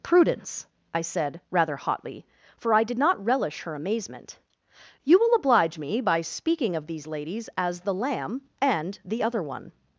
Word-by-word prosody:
"Prudence," 345 0 +3 0.3
I 165 - 0
said 165 -1 -3
rather 165 -5 +2
hotly, - - -5 0.3
for 230 -2 +1
I 215 +1 +7
did 245 +1 -5
not 300 - +3
relish 235 - 0
her 160 -3 -7
amazement, 200 +8 -5 0.7
"you 340 +7 +8
will 465 +1 +4
oblige 230 - +4
me 155 - -2
by 165 -7 +2
speaking 230 - -1
of 155 -1 -4
these 160 -2 -8
ladies 155 +9 -6
as 175 -1 -1
the 195 0 -1
'lamb' 250 +3 -3 0.2
and 200 - +1
'the 220 +6 -4
other 225 -3 0
one.' 140 -3 -9
195 Hz, 170 wpm, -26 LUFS, 165-245 Hz, 0.7 s, you